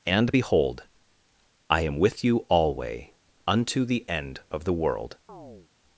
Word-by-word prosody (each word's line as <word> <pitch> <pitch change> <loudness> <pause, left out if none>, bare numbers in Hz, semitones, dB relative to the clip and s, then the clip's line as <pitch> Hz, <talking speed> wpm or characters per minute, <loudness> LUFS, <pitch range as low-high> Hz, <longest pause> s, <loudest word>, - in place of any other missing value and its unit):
And, 110 +8 +3
behold, 130 -4 +2 0.8
I 80 - +4
am 75 -2 -2
with - - +2
you 120 -1 +2
alway, 85 -3 0 0.3
unto 120 +4 +2
the 120 -1 -2
end 75 -6 -5
of - - -7
the 95 - 0
world. 80 -2 -3
95 Hz, 130 wpm, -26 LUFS, 80-120 Hz, 0.8 s, I